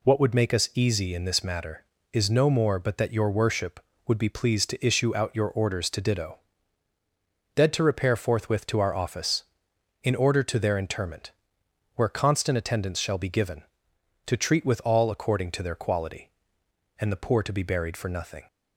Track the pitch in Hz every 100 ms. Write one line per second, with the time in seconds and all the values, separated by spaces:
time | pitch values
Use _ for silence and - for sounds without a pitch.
0 | 131 139 135 123 120 117 - - 123 104
1 | 92 87 90 90 95 87 82 78 _ _
2 | _ 117 101 117 143 131 110 95 104 -
3 | 110 110 104 101 113 - 90 - _ _
4 | - 107 107 - 123 107 - - 123 -
5 | 120 110 107 110 104 - 107 92 - -
6 | 98 95 78 - _ _ _ _ _ _
7 | _ _ _ _ _ - 156 - 160 -
8 | 131 120 - 117 - 107 - 107 98 92
9 | 90 90 - - _ _ _ _ _ _
10 | 131 127 135 143 123 120 104 101 95 -
11 | 92 - - _ _ _ _ _ _ -
12 | 110 - 143 147 - 123 - 113 95 87
13 | - 95 95 110 92 76 - _ _ _
14 | _ _ - 123 - 160 135 120 117 113
15 | 113 104 - 104 90 - 90 82 - 87
16 | 80 - - _ _ _ _ _ _ _
17 | 107 95 - 120 101 101 90 92 82 85
18 | 92 90 82 78 - _ _